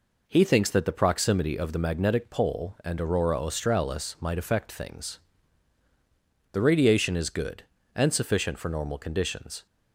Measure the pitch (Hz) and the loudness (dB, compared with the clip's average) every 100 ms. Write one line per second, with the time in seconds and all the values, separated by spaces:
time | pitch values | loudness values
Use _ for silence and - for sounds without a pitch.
0 | _ _ _ 160 190 120 101 98 90 - | _ _ _ 2 6 4 4 2 0 2
1 | 92 - - 98 80 64 85 82 85 80 | 2 2 2 2 0 -2 -4 -2 -2 0
2 | 101 117 - - 98 - 87 - 87 82 | 0 0 -4 -2 0 -2 -8 -8 -8 -4
3 | 82 87 85 73 80 - 117 110 71 76 | -2 0 2 0 -2 -4 0 0 -2 -6
4 | - - 82 82 - 113 - - - - | -10 -8 -6 -4 -2 -4 -4 -12 -12 -10
5 | - - _ _ _ _ _ _ _ _ | -14 -14 _ _ _ _ _ _ _ _
6 | _ _ _ _ _ 98 123 165 123 110 | _ _ _ _ _ 0 2 6 6 4
7 | - 87 80 - 71 - - _ _ - | 2 -2 -2 -4 -6 -8 -20 _ _ 0
8 | 147 - 123 98 - 73 90 80 73 71 | 0 0 0 0 0 -4 -4 -4 -4 -6
9 | - 82 90 - - - _ _ _ | -4 -2 -2 -4 -12 -16 _ _ _